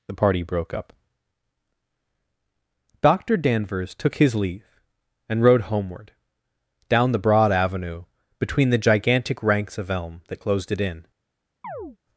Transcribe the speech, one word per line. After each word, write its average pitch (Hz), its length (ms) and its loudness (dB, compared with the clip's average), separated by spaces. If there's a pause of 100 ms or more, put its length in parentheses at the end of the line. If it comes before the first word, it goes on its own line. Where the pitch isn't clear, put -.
The 101 60 -10
party 92 300 0
broke 85 300 -6
up. 107 200 -10 (2000)
Doctor 190 360 2
Danvers 110 580 -2
took - 200 -2
his 135 200 4
leave, 98 300 -4 (600)
and 113 160 0
rode 123 180 6
homeward, 98 500 -6 (760)
down 123 240 2
the 110 60 -2
broad 107 320 4
avenue, 90 520 -2 (340)
between 135 320 0
the 120 80 4
gigantic 120 640 0
ranks 104 360 0
of 92 120 -8
elm 85 380 -6
that - 120 -12
closed 101 340 -4
it 98 100 -4
in. 85 240 -4 (1120)